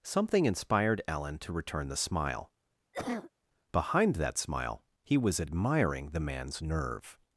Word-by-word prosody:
Something 200 Hz, -2 st, +3 dB
inspired 110 Hz, -, +3 dB
Alan 75 Hz, -1 st, -4 dB
to 85 Hz, -, -8 dB
return 75 Hz, -4 st, -4 dB
the 70 Hz, -, -6 dB
smile. -, -, -1 dB, 1.2 s
Behind -, -, +4 dB
that -, -, -1 dB
smile -, -, -2 dB, 0.2 s
he 145 Hz, -, +4 dB
was 105 Hz, -9 st, +2 dB
admiring 85 Hz, -, +1 dB
the 85 Hz, +1 st, -3 dB
man's 70 Hz, 0 st, -5 dB
nerve. 80 Hz, -6 st, -4 dB
80 Hz, 130 wpm, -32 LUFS, 75-110 Hz, 1.2 s, Behind